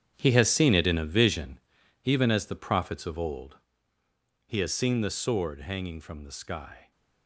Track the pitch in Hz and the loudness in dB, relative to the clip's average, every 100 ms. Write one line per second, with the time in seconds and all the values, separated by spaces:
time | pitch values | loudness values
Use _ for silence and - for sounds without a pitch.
0 | _ _ 139 120 110 - 156 90 87 80 | _ _ 4 6 4 4 6 6 4 0
1 | 78 98 117 85 69 69 _ _ _ _ | 0 2 2 2 -8 -14 _ _ _ _
2 | 127 139 123 107 - - - 98 - - | -2 0 2 0 -2 -12 -2 -2 -2 -8
3 | 87 80 82 67 65 - _ _ _ _ | -8 -6 -6 -6 -12 -20 _ _ _ _
4 | _ _ _ _ _ - 85 - 127 123 | _ _ _ _ _ -4 -2 -2 -2 0
5 | 101 - - 110 82 71 71 98 90 80 | -2 -4 -2 -2 -4 -6 -8 -8 -8 -10
6 | - 78 71 - - 82 69 - _ _ | -12 -14 -14 -16 -10 -10 -12 -20 _ _
7 | _ _ | _ _